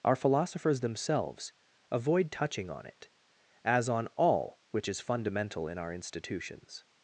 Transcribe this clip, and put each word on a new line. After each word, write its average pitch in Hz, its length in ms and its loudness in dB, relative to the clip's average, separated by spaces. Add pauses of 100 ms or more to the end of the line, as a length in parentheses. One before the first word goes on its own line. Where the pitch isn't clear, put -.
Our 123 120 6
philosophers 143 640 2
themselves 113 720 -2 (380)
avoid 151 400 2
touching 104 380 -4
on 71 160 -10
it, - 240 -20 (540)
as 120 240 4
on 113 200 0 (100)
all 139 440 2 (100)
which 107 180 0
is 98 120 -4
fundamental 104 680 -2
in 87 100 -6
our 85 140 -4
institutions. - 920 -8 (200)